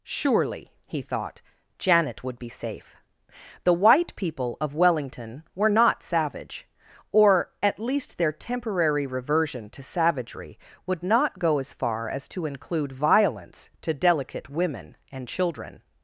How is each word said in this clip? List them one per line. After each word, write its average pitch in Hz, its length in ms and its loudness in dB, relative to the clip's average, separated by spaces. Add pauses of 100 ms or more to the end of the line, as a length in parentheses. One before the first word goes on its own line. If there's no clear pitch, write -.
Surely, 135 680 0 (160)
he 147 140 -4
thought, 110 400 -6 (360)
Janet 170 460 0
would 127 160 -6
be 120 100 -10
safe. - 460 -8 (680)
The 175 100 4
white 220 420 4
people 131 440 -4
of 147 160 -4
Wellington 147 680 0 (120)
were 208 140 0
not 214 340 2
savage; 147 640 -4 (440)
or 202 400 6 (120)
at 208 160 0
least 262 380 -4
their 160 140 2
temporary 170 760 0
reversion 131 600 -2
to 135 160 -12
savagery 135 760 -2 (280)
would 180 180 -4
not 233 340 2
go 165 200 2
as 131 140 -4
far 117 380 -2
as - 200 -4
to 165 160 -4
include 143 460 -4
violence 147 800 2 (120)
to 160 120 -2
delicate 165 560 0
women 139 460 -4 (160)
and 131 160 -8
children. 165 540 -4 (220)